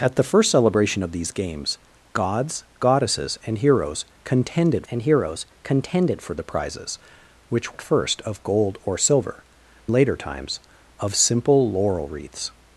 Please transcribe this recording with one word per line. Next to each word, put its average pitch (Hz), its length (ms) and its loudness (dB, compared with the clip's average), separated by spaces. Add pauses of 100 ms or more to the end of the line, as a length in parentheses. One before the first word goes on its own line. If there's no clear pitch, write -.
At 127 140 0
the 131 80 4
first 214 260 4
celebration 104 540 4
of 85 80 -6
these 87 180 -6
games, 80 480 -6 (360)
gods, 107 520 -2 (140)
goddesses, 127 680 0
and 110 140 -4
heroes 104 440 2 (200)
contended 131 680 0
and 117 120 -6
heroes 107 420 0 (180)
contended 139 600 0
for - 120 -8
the 78 100 -6
prizes, - 540 -6 (520)
which - 260 -4
at - 100 -18
first - 420 0
of 107 200 -8
gold 101 400 0
or 92 160 -4
silver, - 480 0 (440)
later 120 260 2
times, 69 440 -10 (380)
of 107 160 -4
simple 123 560 4
laurel 92 380 0
wreaths. 73 420 -12 (260)